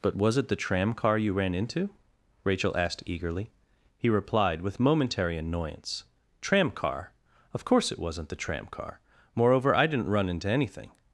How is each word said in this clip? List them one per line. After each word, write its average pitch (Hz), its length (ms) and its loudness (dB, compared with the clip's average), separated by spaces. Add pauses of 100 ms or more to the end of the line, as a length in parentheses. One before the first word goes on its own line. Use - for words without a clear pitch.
"But 95 160 0
was 110 220 2
it 127 120 0
the 101 80 0
tram 101 380 0
car 107 240 2
you 107 140 0
ran 95 220 0
into?" 143 360 -2 (540)
Rachel 95 320 0
asked 87 300 -2
eagerly. 87 440 -4 (460)
He 117 140 2
replied 101 500 2
with 98 200 -6
momentary 120 580 2
annoyance 80 680 -6 (360)
"Tram 185 300 2
car! 69 420 -6 (400)
Of - 120 -8
course - 280 2
it - 60 -8
wasn't 82 300 -6
the - 60 -8
tram 69 320 -6
car. - 340 -12 (340)
Moreover, 127 400 4
I 143 120 4
didn't 127 220 -2
run 101 200 2
into 87 200 -2
anything. 127 420 -2 (220)